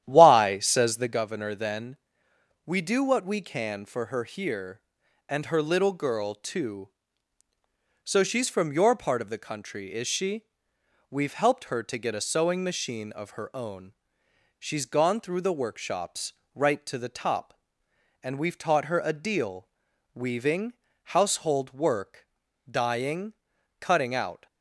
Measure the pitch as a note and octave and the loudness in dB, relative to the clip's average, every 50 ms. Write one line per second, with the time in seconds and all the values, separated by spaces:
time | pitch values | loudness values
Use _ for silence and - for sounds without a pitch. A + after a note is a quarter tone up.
0 | _ - C3 D#3 E3 D#3 B2+ A2+ G#2+ G2 G2+ G2 G#2+ - - C3 A#2+ A#2 A2 A2 | _ 6 10 12 12 12 12 10 8 4 0 -2 -2 0 2 4 2 2 2 -2
1 | B2+ A#2+ A2+ A#2 A2 G#2 A2 G#2 G#2 G#2+ G#2 G2 A2 G#2+ G#2 A2 A#2 B2 C3+ _ | -4 -4 -2 -4 -4 -4 -6 -6 -6 -6 -6 -6 -6 -6 -6 -6 -8 -12 -16 _
2 | _ _ _ _ _ _ _ _ _ _ _ _ _ - F3 G3 E3 E3 A3+ C4 | _ _ _ _ _ _ _ _ _ _ _ _ _ -4 -4 -4 0 0 0 0
3 | C#4 C4 C4 A3 F#3+ F3+ G#3 G#3 F3+ - - C3+ A2+ G#2+ G#2 G2+ G#2 - - B2+ | 4 2 2 2 2 -2 -6 -6 -6 -6 -6 -4 -4 -4 -4 -6 -8 -8 -6 -6
4 | A#2 G#2+ C3 B2 A#2 - - G3 G3 E3 A#2 G2+ F#2+ F#2 F#2+ _ _ _ _ _ | -6 -4 -4 -6 -6 -6 -10 -8 -6 -4 -4 -6 -8 -12 -14 _ _ _ _ _
5 | _ _ _ _ _ - C#3 C#3+ D3 - E3 D#3+ D3+ D3+ F3 F3+ G3 G3 F#3 E3 | _ _ _ _ _ -6 -6 -6 -4 0 0 0 2 2 2 2 2 0 0 0
6 | D3+ C3+ A2+ G#2+ G#2 G#2 G#2 _ - - - F#3+ D3 A2 G2+ G2 F#2+ _ _ _ | -2 -2 -2 -2 -4 -6 -8 _ -12 -6 -4 -4 -4 -4 -6 -10 -14 _ _ _
7 | _ _ _ _ _ _ _ _ _ _ _ _ _ _ _ _ _ _ _ _ | _ _ _ _ _ _ _ _ _ _ _ _ _ _ _ _ _ _ _ _
8 | _ - - G3 F#3+ - - A#3 B3+ - - G#3 F3 D3+ C#3 D#3 F#3+ A3+ B3 - | _ 0 2 2 2 2 0 -2 -2 0 0 0 0 0 2 4 4 4 4 2
9 | - D#3 C3 A#2 A2+ G2 A2+ G#2 - - A2 G#2+ G2+ - - G#2 G2 F#2+ F#2 A2+ | 0 -2 -2 -2 -2 -6 -8 -10 -8 -10 -12 -10 -10 -12 -12 -10 -10 -8 -6 -6
10 | B2+ - - - F#3+ F#3+ G3+ A3 _ _ _ _ _ _ _ _ _ _ _ _ | -4 -4 -4 -2 -2 -4 -4 -6 _ _ _ _ _ _ _ _ _ _ _ _
11 | _ _ C3 C#3 C#3+ C#3 - - F#3+ A#3 B3+ - - - C3 A#2 A2 - - A#2 | _ _ -4 -2 -2 -2 -2 2 2 2 2 2 -4 -6 -6 -6 -4 -6 -8 -4
12 | G#2 A#2 G#2+ G#2 - - - D#3+ E3 F3 F3+ F#3 F#3 F3+ F3 - - - A#2+ A2 | -4 -4 -4 -4 -6 -2 -2 0 0 0 0 -2 -4 -4 -4 -6 -6 -6 -6 -8
13 | G#2+ G#2+ G#2+ - G#2 - - - G#2+ - - C3+ A#2+ G#2+ G2 F#2 F#2 F#2+ _ _ | -10 -10 -10 -12 -14 -12 -10 -12 -12 -10 -10 -10 -10 -10 -10 -12 -16 -20 _ _
14 | _ _ _ _ _ _ _ _ _ _ _ _ - - D3+ D3+ C3 - - D3 | _ _ _ _ _ _ _ _ _ _ _ _ -10 -6 -6 -6 -6 0 2 2
15 | D#3 F3 G#3 A3+ - - F3+ F3+ F3 G3 F3 C#3+ B2+ G#2+ - - - - G#2 F2+ | 4 4 2 -2 -4 -4 -6 -2 0 -2 0 0 -2 -4 -4 -8 -8 -6 -6 -6
16 | E2+ - _ - - - _ _ _ _ _ B2 C#3+ D3 C#3+ C#3+ _ - - B2+ | -6 -8 _ -10 -10 -10 _ _ _ _ _ 0 2 2 2 0 _ -10 -8 -8
17 | A#2+ B2 _ - - F3+ B2+ F#2+ - _ - _ _ _ _ _ _ _ _ _ | -8 -8 _ -4 -2 -2 -2 -2 -4 _ -20 _ _ _ _ _ _ _ _ _
18 | _ _ _ _ - C3 C3+ C#3 D#3 F3 E3+ _ - E3 D3+ D3+ C#3 C#3+ F3 E3+ | _ _ _ _ -8 -8 -6 -2 -4 -4 -4 _ 0 2 2 2 2 2 -2 0
19 | - D#3 D#3+ D3 D3+ A3 G#3+ E3+ A#2+ G2 F#2 F#2 _ _ _ _ _ _ _ _ | 0 -2 -4 -4 -4 -2 -2 0 -2 -2 -6 -12 _ _ _ _ _ _ _ _
20 | _ _ _ B2 B2 B2+ A#2+ A#2 A#2+ D3 D#3 F#3 G#3+ A#3+ - _ _ _ _ _ | _ _ _ -6 -4 -4 -4 0 0 0 0 0 -4 -6 -10 _ _ _ _ _
21 | _ - - E3+ G3+ G3+ - - - E3 C#3+ C#3 C3+ C3 - C3 D#3 D#3+ A#2+ G2+ | _ -2 2 2 2 2 0 -2 0 0 0 0 -2 -4 -6 0 0 0 0 0
22 | F#2+ _ - - _ _ _ _ _ _ _ _ _ C3 A#2 B2+ A#2+ A#2+ A#2+ A#2+ | -4 _ -16 -20 _ _ _ _ _ _ _ _ _ -6 -2 -2 0 0 0 -2
23 | B2+ C#3+ D#3 F3 G3 A3 - _ _ _ _ _ _ _ _ _ - - F3+ D#3+ | -2 -4 -4 -6 -8 -12 -14 _ _ _ _ _ _ _ _ _ 0 2 2 2
24 | C3+ A#2+ B2+ B2+ G#2+ F2+ E2+ - - _ _ _ | 2 0 -2 -2 -4 -4 -8 -12 -20 _ _ _